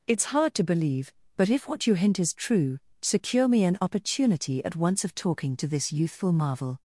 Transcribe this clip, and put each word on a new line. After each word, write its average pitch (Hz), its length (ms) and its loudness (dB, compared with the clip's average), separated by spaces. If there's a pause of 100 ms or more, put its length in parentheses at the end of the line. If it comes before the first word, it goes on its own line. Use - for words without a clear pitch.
"It's - 260 0
hard 311 220 2
to 196 80 0
believe. 156 500 0 (240)
But 190 120 4
if 269 180 0
what - 200 -4
you 226 60 4
hint 190 260 2
is 170 140 0
true, 139 460 0 (220)
secure 247 460 0
me 240 160 4
an 185 180 2
opportunity 185 840 -2
at 185 100 -4
once 170 300 0
of 175 100 -8
talking 143 420 -2
to 156 100 -4
this 143 240 -2
youthful 165 420 0
marvel. 135 480 -2 (200)